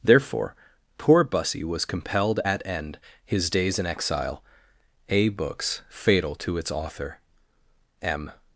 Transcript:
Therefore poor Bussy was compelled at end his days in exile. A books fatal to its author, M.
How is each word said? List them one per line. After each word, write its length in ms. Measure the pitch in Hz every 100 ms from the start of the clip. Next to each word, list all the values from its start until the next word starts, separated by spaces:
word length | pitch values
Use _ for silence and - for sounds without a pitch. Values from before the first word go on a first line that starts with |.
Therefore 520 | - 139 139 57 53 - - _ _ -
poor 260 | - 165
Bussy 400 | 151 87 80 -
was 200 | 80 82
compelled 560 | - 90 - 101 104 107
at 240 | 98 101 -
end 320 | 85 76 73 - -
his 260 | _ 101 85
days 280 | 95 95 92
in 80 | 90
exile. 560 | 80 - 76 67 - _ - _ _ _ _ -
A 200 | 98 107
books 540 | 98 78 - - - -
fatal 460 | - - 95 76
to 240 | 71 - 85
its 140 | 82
author, 480 | 78 80 - 71 - _ _ _ _ _ _ _ _
M. 300 | 90 76 73 - _